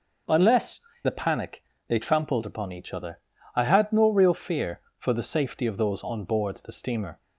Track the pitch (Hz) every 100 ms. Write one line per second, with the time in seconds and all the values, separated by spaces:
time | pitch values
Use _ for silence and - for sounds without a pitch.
0 | _ _ - 160 190 254 - - _ _
1 | 135 - - 147 90 - _ _ _ 117
2 | - 156 156 123 107 110 98 90 - 90
3 | 85 - _ _ - - 123 190 208 214
4 | 220 202 185 170 - 160 92 85 _ _
5 | - 117 104 160 135 - 117 101 107 98
6 | - 113 95 110 101 92 - - - 117
7 | 101 - _